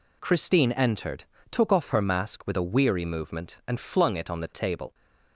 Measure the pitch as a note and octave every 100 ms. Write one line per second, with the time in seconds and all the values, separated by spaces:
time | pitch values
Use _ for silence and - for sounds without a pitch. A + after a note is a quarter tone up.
0 | _ _ - E3+ - F3+ B2 A#2+ B2+ G#2+
1 | D#2+ C#2 - _ _ - A3+ F#3+ - A2+
2 | G2 F2+ D#2+ - - F#2 F2+ A2+ C3+ F#2
3 | E2+ E2 D#2 D#2+ F2 - - A#2+ - G3
4 | D#3+ F2+ - E2+ E2 - G2+ E2+ B1+ _
5 | _ _ _